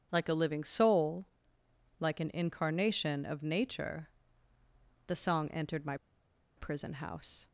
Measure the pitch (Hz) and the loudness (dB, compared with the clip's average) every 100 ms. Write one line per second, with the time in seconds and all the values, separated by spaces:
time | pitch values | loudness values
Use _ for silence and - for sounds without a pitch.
0 | _ 170 160 160 160 151 151 - 226 196 | _ 0 2 2 2 0 0 6 6 8
1 | 156 175 190 _ _ _ _ _ _ _ | 4 -2 -10 _ _ _ _ _ _ _
2 | 160 151 160 - 170 - 160 160 214 - | -2 0 -4 0 -2 0 0 2 2 2
3 | 156 143 139 147 151 170 254 - 143 160 | 0 -2 -4 -4 -2 0 -2 -4 -6 -6
4 | 160 _ _ _ _ _ _ _ - _ | -12 _ _ _ _ _ _ _ -20 _
5 | - 175 - 165 151 165 151 156 147 139 | -6 -2 2 2 0 -2 -2 -4 -4 -8
6 | _ _ _ _ _ _ - 147 - 135 | _ _ _ _ _ _ -6 -6 -6 -8
7 | - 156 - - - | -8 -8 -8 -8 -10